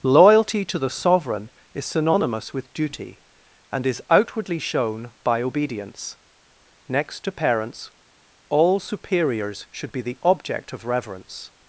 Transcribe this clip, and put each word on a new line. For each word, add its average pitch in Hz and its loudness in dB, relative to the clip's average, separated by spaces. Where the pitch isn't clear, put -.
Loyalty 196 6
to 175 -6
the 131 -2
sovereign 131 0
is - -6
synonymous 156 0
with 135 -8
duty, 120 -8
and 127 -4
is 127 -2
outwardly 190 2
shown 117 -4
by 117 0
obedience. 123 -6
Next 135 -4
to 190 -4
parents, 117 -2
all 175 4
superiors 123 -4
should - -10
be 127 -6
the 123 -6
object 170 0
of 117 -14
reverence. 113 -6